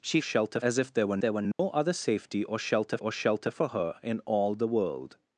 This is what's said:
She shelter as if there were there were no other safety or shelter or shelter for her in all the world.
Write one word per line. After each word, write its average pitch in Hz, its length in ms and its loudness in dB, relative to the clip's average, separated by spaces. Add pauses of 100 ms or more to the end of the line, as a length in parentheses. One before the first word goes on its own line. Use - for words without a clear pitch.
She - 180 2
shelter 110 380 0
as 120 200 2
if 127 140 -2
there 107 140 2
were 101 160 0
there 110 140 2
were 104 160 -2
no 180 220 -2
other 151 240 0
safety 104 500 -2
or 110 160 -4
shelter 110 380 0
or 110 160 -4
shelter - 380 0
for 151 200 -2
her 87 320 -2
in 117 200 -4
all 104 340 0
the 113 140 0
world. 80 480 0 (200)